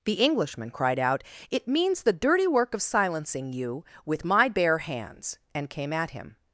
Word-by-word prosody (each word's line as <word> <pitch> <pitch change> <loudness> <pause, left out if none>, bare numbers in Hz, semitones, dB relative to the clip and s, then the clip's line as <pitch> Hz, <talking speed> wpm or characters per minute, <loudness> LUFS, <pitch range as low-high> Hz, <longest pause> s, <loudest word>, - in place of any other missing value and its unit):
The 215 - 0
Englishman 190 - +1
cried 130 +1 0
out, 130 +1 +1 0.3
"It 255 -1 -2
means 355 +7 +1
the - - +5
dirty 350 - +3
work 245 -6 +2
of 220 - -3
silencing 155 - 0
you 125 +4 -6 0.2
with 155 +1 -3
my 205 +8 +6
bare 175 -8 +3
hands!" 120 - -8 0.2
and 145 -1 -5
came 145 0 -6
at 165 0 -2
him. - - -14
165 Hz, 185 wpm, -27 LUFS, -, 0.3 s, my